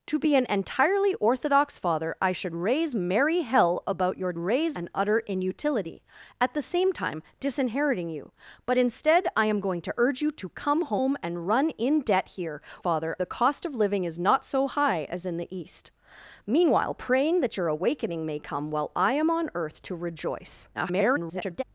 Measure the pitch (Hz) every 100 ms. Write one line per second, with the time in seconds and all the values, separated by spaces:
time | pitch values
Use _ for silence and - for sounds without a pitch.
0 | - 302 302 277 254 196 190 - 302 392
1 | 403 349 208 254 294 277 294 - 180 156
2 | 160 - 185 180 180 170 180 285 330 240
3 | 175 196 294 349 240 247 175 180 - 180
4 | 180 - 185 170 170 254 330 226 170 -
5 | 202 220 - 190 185 180 294 269 165 -
6 | _ - - _ 254 302 - 349 381 -
7 | 160 160 - _ 277 269 254 233 294 208
8 | 170 156 - _ - - - 247 247 -
9 | 302 330 370 - 214 208 190 175 175 -
10 | 247 262 302 - 180 - 294 302 302 214
11 | 262 277 175 175 170 233 311 - 247 302
12 | 233 190 - - 170 151 - - 180 160
13 | 160 - 180 - 247 285 - 254 208 202
14 | 175 165 180 247 - 269 269 - 285 175
15 | 147 180 180 170 175 185 - - - _
16 | _ - - - - 277 349 180 - -
17 | - 254 302 359 262 - 170 151 196 294
18 | 208 165 156 151 - 147 151 151 151 -
19 | 196 277 311 330 320 175 156 - - 175
20 | 175 165 165 131 - - - - 175 180
21 | 220 277 165 180 185 170 254